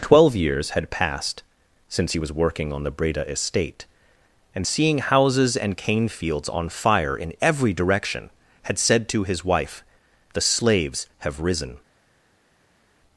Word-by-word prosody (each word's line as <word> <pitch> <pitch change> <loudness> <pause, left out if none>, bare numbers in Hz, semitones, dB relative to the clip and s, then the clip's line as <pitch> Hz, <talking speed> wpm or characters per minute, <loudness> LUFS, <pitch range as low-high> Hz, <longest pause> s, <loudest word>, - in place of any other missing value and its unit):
Twelve 150 -3 +8
years 75 -5 -1
had - - -3
passed - - -2 0.4
since - - -2
he - - -1
was 80 -2 -4
working 80 -1 -2
on 70 +1 -6
the 70 - -4
Breda 80 +2 -3
estate, - - -3 0.7
and 90 -2 -3
seeing 155 - +2
houses 135 0 +4
and 100 -3 -2
cane 110 +1 0
fields 80 -6 -5
on 85 -1 -4
fire - - +1
in 80 -1 -8
every 135 -10 +3
direction, 95 +3 -1 0.3
had - - -3
said 115 -1 +4
to 110 -3 0
his 95 -3 -4
wife, 90 -2 -1 0.5
"The - - -3
slaves 95 - +2
have 75 0 -6
risen." 80 -7 -3
90 Hz, 145 wpm, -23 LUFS, 80-115 Hz, 0.7 s, Twelve